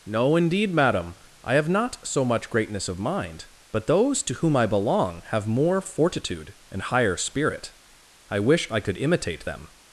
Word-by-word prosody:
"No, 120 Hz, +9 st, +2 dB
indeed, 180 Hz, +4 st, +2 dB
madam! 95 Hz, -, +2 dB, 0.3 s
I 120 Hz, -, -2 dB
have 155 Hz, +2 st, +3 dB
not 215 Hz, +7 st, -1 dB
so 140 Hz, -3 st, 0 dB
much 115 Hz, -3 st, -1 dB
greatness 105 Hz, -5 st, -2 dB
of 95 Hz, -2 st, -7 dB
mind. 85 Hz, -5 st, -5 dB, 0.2 s
But 110 Hz, 0 st, -4 dB
those 270 Hz, +6 st, +3 dB
to -, -, -3 dB
whom 160 Hz, -5 st, +2 dB
I 120 Hz, -, +4 dB
belong 100 Hz, -5 st, 0 dB
have 110 Hz, -1 st, -3 dB
more 155 Hz, +12 st, +2 dB
fortitude 160 Hz, -, -3 dB, 0.2 s
and -, -, -8 dB
higher -, -, +1 dB
spirit. -, -, -2 dB, 0.6 s
I 100 Hz, -, -1 dB
wish 155 Hz, +10 st, +3 dB
I 110 Hz, -, +1 dB
could 95 Hz, -, -5 dB
imitate -, -, -1 dB
them!" -, -, -9 dB
120 Hz, 175 wpm, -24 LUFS, 100-170 Hz, 0.6 s, I